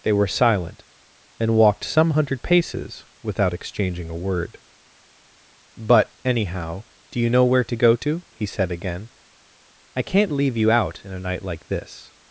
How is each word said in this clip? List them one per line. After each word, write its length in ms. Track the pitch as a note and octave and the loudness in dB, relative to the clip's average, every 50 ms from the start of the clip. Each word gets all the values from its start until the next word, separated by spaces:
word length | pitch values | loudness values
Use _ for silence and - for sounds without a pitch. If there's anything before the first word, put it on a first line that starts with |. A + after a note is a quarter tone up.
| - | 0
They 100 | A#2 G#2 | 0 2
were 140 | G2+ G2+ | 2 2
silent, 560 | F#2+ - - B2+ A#2 A2 F#2+ F2 E2+ - - - _ _ _ _ _ _ _ _ _ _ _ | 0 0 0 2 2 2 0 -2 -8 -12 -16 -20 _ _ _ _ _ _ _ _ _ _ _
and 160 | A2+ A2+ A2+ | -2 2 4
walked 280 | A2 A2 G#2+ G2+ - - | 6 6 6 4 2 -8
some 280 | - - D#3 E3 E3 | -2 2 2 2 4
hundred 340 | D3 D3+ D3 - C#3 B2+ - | 2 0 0 -2 -4 -8 0
paces 640 | - F3 F3 E3 - - G2 - - - - - _ _ _ | 2 2 2 2 -2 -8 -10 -10 -10 -14 -18 -20 _ _ _
without 320 | - A2+ G2+ - G2+ F2+ - | -6 -6 -2 0 0 0 0
exchanging 560 | - - - - - G2+ F#2 F2+ F2 E2+ E2 | -4 -10 -10 -4 -2 -2 -2 -2 -6 -8 -8
a 60 | E2 | -8
word. 440 | E2+ F2+ G2 F#2 F2+ F2+ - - - _ _ _ _ _ _ _ _ _ _ _ _ _ _ _ _ _ _ _ _ _ _ _ | -6 -4 -2 -2 -2 -2 -4 -10 -20 _ _ _ _ _ _ _ _ _ _ _ _ _ _ _ _ _ _ _ _ _ _ _
"But, 380 | - A2+ G#2+ A#2+ A2 G2 - _ _ _ | -12 2 4 4 4 4 2 _ _ _
anyhow, 600 | B2+ B2 A#2 G#2 E2+ F2 F#2 E2+ E2 E2+ G2 - _ _ _ _ _ | -2 0 0 -2 -4 -4 -6 -6 -6 -8 -10 -10 _ _ _ _ _
do 80 | - B2+ | -4 -2
you 100 | A#2 A#2 | 0 2
know 160 | A#2+ B2+ B2+ | 4 4 4
where 180 | B2 B2+ B2+ A#2+ | 4 4 2 0
to 120 | - B2+ | 0 -2
go 200 | A#2 B2+ A#2 A#2 | 2 4 4 4
to?" 260 | - - D3 D#3 F3 - _ | 4 0 -4 -4 -4 -8 _
he 160 | _ _ G#2+ | _ _ -6
said 260 | - - - F#2+ F2 | -4 -2 -2 -2 -2
again. 400 | F2+ E2+ F2+ F#2 F2 F2+ G#2+ A#2 _ _ _ _ _ _ _ _ _ _ _ _ _ _ _ _ _ | -2 -6 -4 -6 -6 -6 -10 -12 _ _ _ _ _ _ _ _ _ _ _ _ _ _ _ _ _
"I 80 | C3 | -6
can't 280 | B2+ - - G3 G#3 - | -6 0 2 2 2 2
leave 260 | D3 C#3 C#3+ C3+ A#2 | 0 0 0 0 0
you 140 | A2+ A2 A2 | 2 4 4
out 340 | A2+ A#2+ G2 E2 - - - | 4 4 2 0 -6 -12 -14
in 60 | G2 | -10
a 80 | F#2+ F#2 | -10 -6
night 240 | F#2 F#2 F#2 - | -4 -4 -4 -4
like 240 | F#2+ F#2+ E2+ E2+ - | -4 -6 -6 -8 -6
this." 460 | _ - - - - - - - - _ _ _ _ | _ -6 -6 -6 -10 -18 -20 -20 -20 _ _ _ _